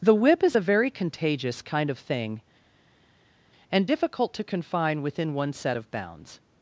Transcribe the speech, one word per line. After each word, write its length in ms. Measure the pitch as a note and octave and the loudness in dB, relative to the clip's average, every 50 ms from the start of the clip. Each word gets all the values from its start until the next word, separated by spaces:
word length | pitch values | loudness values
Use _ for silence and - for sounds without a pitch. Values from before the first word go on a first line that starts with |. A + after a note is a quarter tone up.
| - | 6
The 120 | G#3+ A3 | 6 6
whip 260 | G#3 A3+ C#4 E4+ E4 | 6 6 6 6 6
is 160 | - F4 - | 4 4 4
a 60 | A3+ | 2
very 280 | F3 F3+ G#3 G#3+ A#3+ C4+ | 2 4 2 2 2 0
contagious 720 | - - F#3+ E3 - - E3 D#3 D3+ C3+ B2+ B2 A#2+ - | -2 -4 -4 -4 -4 -2 -2 -2 -2 0 -2 -6 -6 -6
kind 280 | - - D#3 D3+ D3+ D3 | -8 -4 -2 -2 -2 -2
of 100 | C3+ - | -4 -8
thing, 420 | - - D3 B2 A2+ A2 A2 A2+ _ _ _ _ _ _ _ _ _ _ _ _ _ _ _ _ _ _ _ _ _ _ _ _ _ _ | -6 -4 -4 -4 -2 -6 -8 -10 _ _ _ _ _ _ _ _ _ _ _ _ _ _ _ _ _ _ _ _ _ _ _ _ _ _
and 180 | - F#3+ G3 | 0 0 2
difficult 480 | F3 D4+ - - D#4 - - A#3+ - - | 2 0 0 0 -4 0 -2 -4 -4 -4
to 100 | - G#3+ | -10 -8
confine 580 | - G#3 F3+ D#3+ - - E3+ E3 D#3 D3+ D3+ | -6 -6 -6 -6 -4 -4 -2 0 0 -2 -2
within 320 | C#3 D3 - - E3 D#3 C#3+ | -4 -4 -4 -4 -4 -2 -2
one 180 | C#3 C#3+ C#3+ | -2 -4 -4
set 260 | C#3+ - - C#3 B2 | -6 -4 -4 -4 -4
of 140 | A#2+ A2 _ | -4 -6 _
bounds. 500 | - A2 F#2+ E2+ E2+ D2+ D#2 - - - _ _ _ _ | -10 -10 -8 -10 -14 -18 -20 -20 -20 -20 _ _ _ _